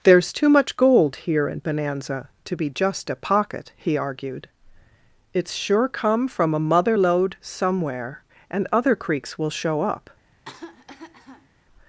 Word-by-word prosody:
"There's 180 -2 +7
too 295 - +3
much 285 -2 +5
gold 245 - +5
here 150 -4 -1
in - - -6
Bonanza 140 -3 -5 0.2
to 180 - -5
be 155 -4 -3
just 190 +8 -2
a - - -4
pocket," 205 +1 -1
he 155 -4 -2
argued. 135 -1 -7 0.8
"It's 180 -1 -3
sure 215 +6 +1
come 230 -1 0
from 165 -10 0
a - - 0
mother 175 +8 +3
lode 185 0 +2
somewhere, 150 -9 -4 0.3
and 195 +2 -2
other 235 +2 +3
creeks 155 -9 -5
will 155 -1 -2
show 155 -1 -2
up. - - -4
175 Hz, 140 wpm, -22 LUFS, 150-200 Hz, 0.8 s, There's